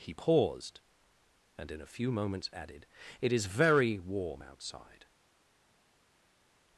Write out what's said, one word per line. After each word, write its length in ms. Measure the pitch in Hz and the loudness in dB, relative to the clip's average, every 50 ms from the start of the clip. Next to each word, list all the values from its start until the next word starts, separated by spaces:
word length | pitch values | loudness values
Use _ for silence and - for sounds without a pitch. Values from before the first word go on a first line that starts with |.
He 140 | - - 82 | -10 -12 -12
paused 640 | - - 165 165 151 110 82 65 62 - - _ - _ _ _ _ _ _ _ _ _ _ _ _ _ _ _ | -2 2 4 6 6 6 4 0 -6 -12 -14 _ -18 _ _ _ _ _ _ _ _ _ _ _ _ _ _ _
and 140 | - 80 76 | -12 -10 -10
in 100 | 78 78 | -10 -10
a 60 | 71 | -12
few 240 | - - - 120 127 | -12 -6 -2 -2 0
moments 400 | 123 104 104 101 98 92 87 - - | 0 0 0 0 -2 -4 -6 -8 -10
added: 320 | 87 78 76 71 73 - _ - - - - - - | -10 -12 -12 -14 -18 -20 _ -20 -20 -18 -18 -8 -2
"It 140 | - 120 123 | 0 2 2
is 140 | 117 98 | 2 0
very 500 | 95 92 113 160 165 151 143 127 117 107 | -2 2 4 6 8 8 6 6 4 0
warm 460 | 98 87 90 98 101 90 82 73 69 | -2 -4 -4 -4 -2 -2 -4 -6 -8
outside." 640 | 71 67 69 _ - - - 62 60 - - - - _ _ _ _ _ _ _ _ _ _ _ _ _ _ _ _ _ _ _ _ _ _ _ _ _ _ _ _ _ _ _ _ _ _ | -14 -18 -16 _ -12 -12 -12 -12 -16 -18 -20 -20 -20 _ _ _ _ _ _ _ _ _ _ _ _ _ _ _ _ _ _ _ _ _ _ _ _ _ _ _ _ _ _ _ _ _ _